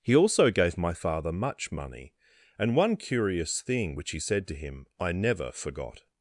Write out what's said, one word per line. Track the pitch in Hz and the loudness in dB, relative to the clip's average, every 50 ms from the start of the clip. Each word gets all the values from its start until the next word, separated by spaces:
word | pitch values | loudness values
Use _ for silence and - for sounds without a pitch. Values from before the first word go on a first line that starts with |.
| _ | _
He | - 120 | 6 6
also | 151 185 220 - - 175 123 | 6 6 6 6 6 4 6
gave | 98 98 90 87 - | 6 4 4 4 2
my | - 87 85 87 | 0 -2 -2 -2
father | - - 87 80 80 78 82 | -2 -2 -2 -2 -2 -2 -4
much | 82 92 113 139 - - - - | -4 -2 -4 -4 -4 -6 -10 -8
money, | - 73 71 65 64 60 65 - _ _ _ _ _ _ _ _ _ | -8 -8 -8 -10 -12 -14 -16 -18 _ _ _ _ _ _ _ _ _
and | - 107 113 117 | -2 0 2 4
one | 151 190 226 220 | 4 4 4 2
curious | - - - 131 120 107 98 92 85 80 - - - | -2 -4 -2 0 0 2 2 0 0 -2 -2 -4 -6
thing | - - 127 123 107 80 71 | -4 -2 -2 -2 -2 -4 -6
which | 69 - - | -6 -8 -8
he | - 78 | -8 -8
said | - - 107 101 95 | -2 -2 -2 -2 -2
to | - - | -4 -10
him | 71 76 71 67 67 67 _ _ - | -10 -10 -10 -12 -14 -16 _ _ -6
I | 92 87 | -4 -2
never | 85 92 104 120 117 85 67 62 | -2 0 0 0 0 -2 -4 -8
forgot. | - - - 76 67 - 67 60 - - _ _ _ _ | -8 -8 -10 -8 -8 -8 -10 -10 -10 -18 _ _ _ _